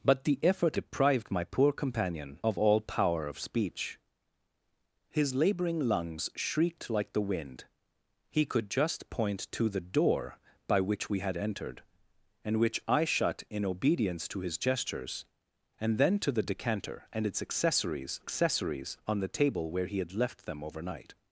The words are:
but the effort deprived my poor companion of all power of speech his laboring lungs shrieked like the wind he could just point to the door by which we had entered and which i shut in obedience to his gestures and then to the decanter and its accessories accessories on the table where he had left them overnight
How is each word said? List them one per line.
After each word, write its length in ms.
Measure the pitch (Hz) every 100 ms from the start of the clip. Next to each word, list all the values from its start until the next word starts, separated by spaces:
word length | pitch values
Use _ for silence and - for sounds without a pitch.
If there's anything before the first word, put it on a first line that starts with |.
but 200 | 127 131
the 160 | - 139
effort 360 | 165 190 165
deprived 580 | - - - 139 131 -
my 120 | 95
poor 280 | 87 - 143
companion 640 | - 139 117 92 82 69 71
of 140 | 113 98
all 220 | 104 107
power 460 | - - 95 85 73
of 140 | 69
speech 580 | - 117 95 - - - _ _ _ _ _ _ _ _ _ _ _
his 240 | 151 143
laboring 460 | 131 170 180 175 165 127
lungs 420 | 95 85 82 - -
shrieked 520 | - - 170 - -
like 260 | 107 104
the 140 | 110 101
wind 360 | 90 71 64 - _ _ _ _ _ _
he 160 | 156 147
could 240 | 120 104
just 400 | - 160 - -
point 380 | - 104 98 -
to 180 | - 113
the 120 | 95
door 580 | 87 117 165 76 62 - _ _ -
by 120 | 101
which 300 | 95 104 -
we 80 | 98
had 180 | 95 87
entered 460 | 107 98 69 64 - _ _ _ _ _
and 160 | 107 110
which 200 | 113 - -
i 180 | 131
shut 380 | 160 - 95 - -
in 160 | 104 101
obedience 640 | 92 131 165 98 87 -
to 120 | 98
his 160 | 90 -
gestures 680 | 127 127 - 71 64 - - _ _ _ _ _
and 180 | 113 110
then 220 | 147 202
to 120 | 147
the 120 | 117
decanter 640 | 101 95 123 104 - 60 -
and 140 | 110 107
its 160 | -
accessories 800 | - - 170 - 90 76 67 -
accessories 760 | - - 165 - 90 71 67 - -
on 140 | 104
the 80 | 95
table 420 | - 147 95 80
where 160 | 90 92
he 140 | 98
had 120 | 85
left 340 | 98 123 - -
them 180 | 76
overnight 500 | 76 78 87 78 - - _